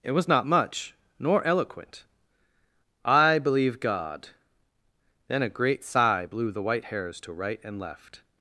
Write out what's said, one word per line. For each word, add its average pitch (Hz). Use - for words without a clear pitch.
It 123
was 165
not 135
much, 151
nor 170
eloquent. -
"I 156
believe 135
God" 85
Then 135
a 117
great 127
sigh 110
blew 110
the 101
white 110
hairs 90
to 90
right 98
and 104
left. -